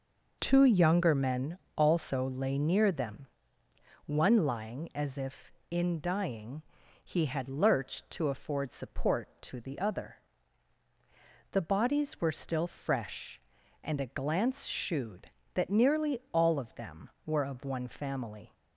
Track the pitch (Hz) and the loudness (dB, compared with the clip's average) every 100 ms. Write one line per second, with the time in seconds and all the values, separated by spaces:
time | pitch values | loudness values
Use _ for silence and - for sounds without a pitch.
0 | _ _ _ _ - 269 269 185 160 175 | _ _ _ _ 4 8 8 8 6 6
1 | 170 143 131 127 139 175 _ - 151 165 | 4 4 0 -2 -4 -8 _ 2 4 4
2 | - 131 131 131 131 139 151 190 214 143 | 0 -2 -2 -2 -2 0 2 2 2 0
3 | 113 110 135 _ _ _ _ _ _ - | -6 -8 -18 _ _ _ _ _ _ -18
4 | - 147 175 233 151 117 110 123 165 - | -4 2 4 4 4 -2 -6 -8 -8 -4
5 | 147 135 135 - - - _ 175 180 165 | -4 -4 -6 -8 -20 -20 _ -2 0 0
6 | 175 190 180 113 107 147 - _ - - | -2 -2 -2 -6 -8 -12 -12 _ -20 -20
7 | - 180 151 139 127 139 202 139 135 - | -4 -2 0 -2 -4 2 4 2 -2 -12
8 | _ - 151 139 - 143 139 - - - | _ -4 -2 -2 -4 -4 -4 -8 -6 0
9 | 214 123 - _ - 123 127 139 202 175 | 2 2 -2 _ -12 -10 -10 -4 -2 -2
10 | 107 - _ _ _ _ _ _ _ _ | -10 -16 _ _ _ _ _ _ _ _
11 | _ _ - - _ 196 165 196 247 294 | _ _ -20 -20 _ -2 0 0 2 2
12 | 285 - 165 - - 160 170 - - 131 | 0 -2 -2 -2 -2 -2 -2 -6 -2 -2
13 | 104 - - - _ _ _ _ - 143 | -2 -10 -14 -18 _ _ _ _ -6 -4
14 | 135 - 139 165 240 254 - - - 160 | -4 -4 -2 0 0 -2 -6 -6 -2 -2
15 | 117 90 - _ _ - 175 208 254 311 | -2 -10 -20 _ _ -4 0 4 4 2
16 | 302 285 _ 165 165 151 117 - 107 78 | -2 -4 _ 2 2 2 -4 -10 -12 -12
17 | 143 _ - 156 139 127 139 131 123 - | -18 _ -4 -2 -2 -6 -6 -4 -6 -6
18 | 139 135 117 107 - _ _ | -6 -4 -6 -10 -16 _ _